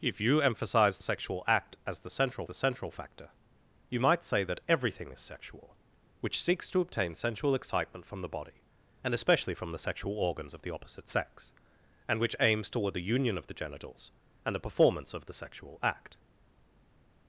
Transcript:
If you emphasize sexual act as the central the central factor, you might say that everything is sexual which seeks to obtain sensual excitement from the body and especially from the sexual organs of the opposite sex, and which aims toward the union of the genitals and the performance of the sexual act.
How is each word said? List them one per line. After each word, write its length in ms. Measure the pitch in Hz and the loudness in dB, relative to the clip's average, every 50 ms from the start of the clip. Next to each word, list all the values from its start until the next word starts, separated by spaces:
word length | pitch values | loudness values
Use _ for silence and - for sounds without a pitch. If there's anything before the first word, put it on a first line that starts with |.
If 180 | - 127 104 - | 0 -2 0 2
you 220 | 104 117 143 156 | 4 4 4 6
emphasize 600 | 143 131 113 - 113 104 - 117 107 101 95 - - | 4 4 2 2 -2 2 6 6 6 6 6 2 -2
sexual 420 | - 104 - - - 95 90 - | -2 -2 -2 -2 -4 -4 -2 4
act 300 | - 113 101 - - - _ _ | 4 4 4 2 -2 -20 _ _
as 140 | - 92 - | -8 -8 -6
the 100 | - 90 | -8 -8
central 380 | - - 135 127 - - | 0 0 0 0 0 -6
the 100 | 87 - | -6 -6
central 380 | - - - 135 123 - - 85 | -4 0 0 0 0 -2 -8 -8
factor, 400 | - - 73 - _ - 76 - _ _ _ _ _ _ _ _ _ _ _ _ | -8 -10 -12 -12 _ -16 -18 -18 _ _ _ _ _ _ _ _ _ _ _ _
you 120 | 123 117 | 0 4
might 220 | 123 139 170 170 | 4 4 4 4
say 220 | - - 127 104 98 | 0 0 2 2 2
that 160 | 90 90 - _ - | 2 -2 -4 _ 0
everything 420 | 170 143 127 110 - - 85 71 | 2 2 2 -2 -2 -2 -10 -10
is 100 | 65 - | -8 -6
sexual 540 | - - - - - - - - - - - _ _ _ _ _ _ _ _ _ | -6 -8 -8 -10 -14 -16 -16 -16 -18 -20 -20 _ _ _ _ _ _ _ _ _
which 200 | - 107 - - | -4 -2 0 2
seeks 280 | - - 185 - - - | 2 2 2 0 0 0
to 100 | - 185 | 0 0
obtain 340 | 175 - - 113 98 85 82 | 0 0 0 0 0 0 0
sensual 400 | - - 117 113 - - 143 135 | -2 -2 -2 -2 0 2 2 2
excitement 500 | 131 - - - 92 82 - - 92 85 | 2 0 0 0 0 0 -2 -8 -16 -12
from 160 | - 104 95 | -10 -8 -6
the 80 | 90 80 | -6 -6
body 360 | 87 78 73 - - _ _ _ _ _ _ _ _ _ | -6 -6 -8 -10 -14 _ _ _ _ _ _ _ _ _
and 120 | - 127 120 | -2 0 0
especially 400 | - - - 175 - - - 87 | 2 4 4 4 4 4 -4 -4
from 180 | - 90 85 | -4 -4 -6
the 60 | 82 80 | -4 -2
sexual 340 | - - - - - 98 | -2 -4 -4 -4 -4 -4
organs 400 | 104 107 95 87 82 - 73 71 - | 0 2 2 0 0 -2 -6 -10 -12
of 80 | - | -10
the 80 | - 90 | -8 -8
opposite 380 | 82 - - - - - - - | -8 -6 -8 -10 -12 -10 -8 -2
sex, 440 | - 101 - - _ - - - _ - _ _ _ _ - - _ _ _ - | -2 -2 -2 -2 _ -20 -20 -20 _ -20 _ _ _ _ -20 -20 _ _ _ -2
and 120 | 117 110 | 0 0
which 160 | 113 117 - - | 0 0 2 2
aims 280 | 139 113 110 107 107 - | 4 4 4 2 -2 -4
toward 260 | - 120 101 101 85 | -2 0 0 0 -2
the 140 | 92 87 95 | -2 -2 0
union 300 | 117 131 135 120 98 85 | 0 2 2 0 -2 -2
of 80 | - | -6
the 80 | - - | -8 -8
genitals 580 | - 82 76 73 71 - 69 - - - - _ _ _ _ _ _ _ | -8 -6 -8 -6 -10 -12 -12 -12 -12 -14 -14 _ _ _ _ _ _ _
and 100 | 123 101 | -2 -2
the 60 | 90 | -2
performance 540 | - 107 - - 165 135 92 78 69 - - | -4 -4 4 6 6 6 6 2 -6 -6 -8
of 120 | 82 - | -8 -8
the 80 | - 85 | -6 -8
sexual 440 | - 85 - - - - 71 78 - | -8 -8 -10 -14 -16 -14 -16 -8 -2
act. 320 | - 113 - - _ - - _ - _ _ _ _ _ _ _ - _ _ _ _ _ _ _ _ _ _ _ _ | -2 -2 -2 -2 _ -20 -20 _ -20 _ _ _ _ _ _ _ -20 _ _ _ _ _ _ _ _ _ _ _ _